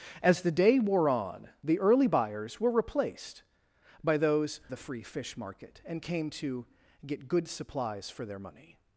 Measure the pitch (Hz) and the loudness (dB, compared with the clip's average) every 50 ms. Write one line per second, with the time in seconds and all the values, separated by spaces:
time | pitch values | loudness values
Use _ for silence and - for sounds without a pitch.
0 | - - - - - 180 175 - - 175 156 156 180 220 262 269 220 202 196 185 | -18 -18 -14 2 4 4 4 4 2 0 2 6 6 6 6 6 2 2 2 4
1 | 160 147 131 117 101 92 85 101 - - - _ - 147 160 190 190 196 233 269 | 4 4 4 2 0 -4 -8 -10 -14 -20 -20 _ 0 0 2 4 6 6 6 6
2 | 277 208 156 135 113 107 104 107 107 117 - - 208 247 233 233 220 - - 285 | 6 4 4 2 2 0 -4 -6 -6 -8 -6 -2 0 2 2 2 0 0 -2 -2
3 | 240 123 - - - - - - _ _ _ _ _ _ _ _ _ - - - | -2 -2 -6 -10 -16 -18 -18 -20 _ _ _ _ _ _ _ _ _ -20 -20 -6
4 | - 160 156 147 156 151 151 151 151 147 - - - - 127 - - - 135 113 | 0 0 2 4 4 4 4 2 2 -2 -6 -12 -12 -14 -14 -12 -10 -10 -10 -10
5 | - - - 147 120 - - 123 107 95 95 _ - - _ - - - 170 165 | -10 -10 -10 -10 -10 -8 -10 -10 -10 -10 -10 _ -18 -20 _ -20 -12 -10 -10 -8
6 | - 143 175 165 156 151 - - 156 139 127 123 117 _ _ _ _ _ _ _ | -6 -4 -4 -2 -4 -4 -6 -6 -6 -4 -6 -6 -8 _ _ _ _ _ _ _
7 | - 139 147 139 139 123 180 175 165 143 - - 147 - - 139 123 110 104 101 | -8 -8 -8 -8 -4 0 0 0 0 -2 -10 -12 -12 -8 -6 -4 -4 -4 -4 -8
8 | - - - - 123 104 101 98 98 92 85 - - 82 _ _ _ _ _ | -10 -12 -10 -10 -8 -8 -8 -10 -10 -14 -14 -18 -20 -20 _ _ _ _ _